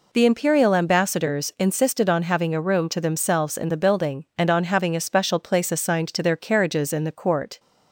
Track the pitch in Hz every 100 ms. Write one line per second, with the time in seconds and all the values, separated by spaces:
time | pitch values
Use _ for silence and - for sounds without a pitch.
0 | _ 233 233 226 294 302 226 185 175 180
1 | 196 170 156 143 147 - 190 - 262 -
2 | 190 170 170 175 165 160 170 190 165 175
3 | 160 160 - 170 151 - 165 156 190 202
4 | 156 139 - - 175 170 175 196 180 165
5 | - 190 190 170 - 185 175 165 - 165
6 | 160 - 170 160 - 220 175 156 147 156
7 | 156 - 190 151 - - _ _ _